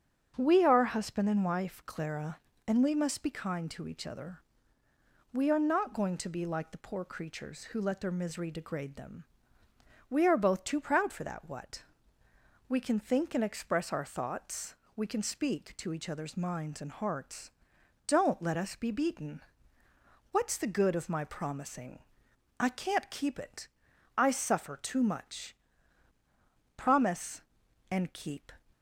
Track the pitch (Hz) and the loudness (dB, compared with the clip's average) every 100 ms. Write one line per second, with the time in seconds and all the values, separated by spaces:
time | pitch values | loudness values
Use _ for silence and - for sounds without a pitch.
0 | _ _ _ - 262 359 339 247 240 220 | _ _ _ 0 6 8 10 8 6 0
1 | 208 - 202 208 185 180 - - - - | -2 0 2 4 2 0 -2 -8 -12 -6
2 | 156 151 151 160 _ _ - 226 277 302 | -4 -4 -6 -8 _ _ 2 4 4 4
3 | 294 - 294 - 190 175 165 - 160 160 | 0 0 -6 -4 -4 -4 -4 -6 -10 -8
4 | 156 - 147 180 _ _ _ _ _ _ | -10 -10 -12 -14 _ _ _ _ _ _
5 | _ _ _ 247 277 302 302 339 415 - | _ _ _ 0 4 4 4 2 0 0
6 | 196 175 190 170 170 160 160 - - 196 | 0 0 -4 -4 -2 -4 -6 -14 -8 -8
7 | 180 - 165 - - 151 - 226 196 196 | -6 -8 -10 -10 -12 -14 -8 -2 -2 -2
8 | 190 180 175 170 170 160 160 156 139 143 | -4 -2 -4 -4 -6 -8 -6 -6 -6 -12
9 | - - - _ _ _ _ _ _ - | -14 -16 -18 _ _ _ _ _ _ -20
10 | _ 277 349 302 190 190 - 294 - 311 | _ 2 4 6 4 2 -2 -4 2 2
11 | 403 - 147 120 156 127 - - - _ | 2 -4 -8 -8 -10 -12 -12 -18 -18 _
12 | _ _ _ _ _ _ _ 254 - 220 | _ _ _ _ _ _ _ -2 2 -2
13 | - 254 330 262 214 - - - - 147 | 2 0 2 0 0 -4 0 0 0 -4
14 | 143 - 127 170 - - - - _ - | -4 -4 -4 -6 -8 -10 -10 -16 _ -8
15 | 214 220 - - 294 165 - - 175 160 | -4 -2 -4 -2 -2 -2 -6 -10 -6 -6
16 | - 151 156 - 180 170 156 147 147 - | -6 -6 -6 -4 -4 -4 -6 -8 -10 -4
17 | 214 143 - - - _ _ _ _ _ | -2 -2 -6 -16 -16 _ _ _ _ _
18 | - 311 370 190 170 165 196 - 233 214 | 2 4 4 2 0 0 -2 -4 -4 0
19 | 330 339 151 151 - _ _ _ _ _ | -2 -2 -10 -10 -16 _ _ _ _ _
20 | _ _ _ 403 480 - 269 180 294 170 | _ _ _ 0 0 -2 -2 4 4 2
21 | 156 160 147 - 147 139 139 - 123 - | -2 -4 -4 -6 -6 -6 -10 -12 -14 -16
22 | _ _ _ _ _ _ 247 - - 403 | _ _ _ _ _ _ 0 0 0 0
23 | - - 277 - - - - _ _ _ | -2 -4 -4 -4 -12 -14 -18 _ _ _
24 | _ - 269 254 - 190 - 143 - 262 | _ 2 2 2 0 0 0 -12 -4 2
25 | 233 151 - - - _ _ _ _ _ | 2 0 -6 -14 -14 _ _ _ _ _
26 | _ _ _ _ _ _ _ - - 277 | _ _ _ _ _ _ _ -2 4 6
27 | 220 175 - - _ _ _ _ _ 190 | 4 0 -8 -14 _ _ _ _ _ -2
28 | 180 - - 143 - - _ _ | -2 -6 -10 -10 -12 -20 _ _